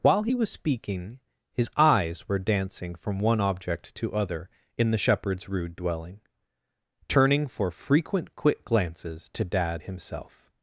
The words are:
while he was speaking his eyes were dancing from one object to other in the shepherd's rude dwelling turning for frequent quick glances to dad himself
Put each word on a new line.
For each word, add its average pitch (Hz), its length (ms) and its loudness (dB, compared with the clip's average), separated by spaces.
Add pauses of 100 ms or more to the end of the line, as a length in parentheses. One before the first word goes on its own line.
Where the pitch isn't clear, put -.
while 180 220 4
he 233 100 0
was 240 160 0
speaking 110 680 -4 (340)
his 120 240 0
eyes 110 500 2
were 98 120 0
dancing 95 560 -2
from 98 240 -4
one 110 200 2
object 92 560 -2
to - 180 -4
other 87 360 -2 (280)
in 117 140 2
the 110 60 2
shepherd's 98 500 0
rude 87 280 -4
dwelling 85 460 -4 (880)
turning 139 400 2
for 101 220 -2
frequent - 640 0
quick - 300 0
glances 85 680 -2
to 107 120 -2
dad 85 380 -2
himself - 680 -12 (140)